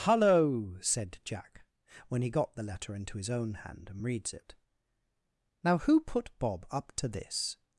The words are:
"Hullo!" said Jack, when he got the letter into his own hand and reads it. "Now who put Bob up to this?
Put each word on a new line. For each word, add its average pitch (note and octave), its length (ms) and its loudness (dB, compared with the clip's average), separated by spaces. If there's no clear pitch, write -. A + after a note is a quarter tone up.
"Hullo!" D#3+ 760 6
said - 420 -2
Jack, - 420 -12
when B2 160 -2
he B2 80 -2
got D3 240 -2
the A2+ 80 -8
letter G#2 320 -8
into G2 240 -8
his G2 100 -6
own A#2+ 240 -2
hand - 340 -12
and G2 160 -10
reads A#2 300 -4
it. - 220 -18
"Now F3 140 4
who D4+ 240 6
put - 380 -4
Bob G2 320 -4
up - 260 -6
to C3+ 120 -4
this? - 500 -6